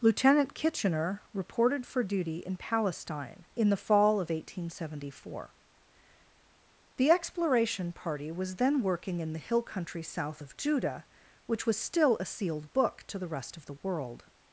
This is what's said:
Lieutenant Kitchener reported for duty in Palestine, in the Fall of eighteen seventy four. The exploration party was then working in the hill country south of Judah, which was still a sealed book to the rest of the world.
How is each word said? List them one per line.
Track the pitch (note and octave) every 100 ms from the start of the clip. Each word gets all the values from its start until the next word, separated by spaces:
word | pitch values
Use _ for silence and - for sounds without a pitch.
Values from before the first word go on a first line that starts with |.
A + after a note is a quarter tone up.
Lieutenant | A3+ A3 C4 D4 C#4
Kitchener | - D#4+ - F#3+ D#3+ E3 G3 -
reported | G3+ F3+ - A#3+ C#4
for | B3 B3+
duty | G3 G3 E3 D#3+
in | - F#3
Palestine, | - A3+ G#3 - - D3+ C3 - -
in | - G#3
the | G3
Fall | - G#3 G#3 G#3+
of | E3
eighteen | D#3+ - - E3+
seventy | - D#3 D3+ C#3+ -
four. | - E3 C#2 _ _ _ _ _ _ _ _ _ _ _ _ _ _ -
The | C4+
exploration | F4+ - - E4 B3 A3+ - F3
party | - F3 D3 D3+
was | E3+ F#3
then | F3+ B3+ D4
working | G3 F3 - F3
in | D#3+
the | D#3
hill | - A#3
country | A#3 F#3+ E3+ E3+
south | D#3+ - D3+ D#3
of | C#3
Judah, | - - D4 E3+ C3+ - _ - _ -
which | A3+ -
was | G#3
still | - E4 D4 A3+
a |
sealed | C#3+ - F#3 D#3 D3+
book | C4 B3 - -
to | G3
the | F3
rest | D3 - -
of |
the | - C#3+
world. | F#3+ E3+ B2 B2 - _ _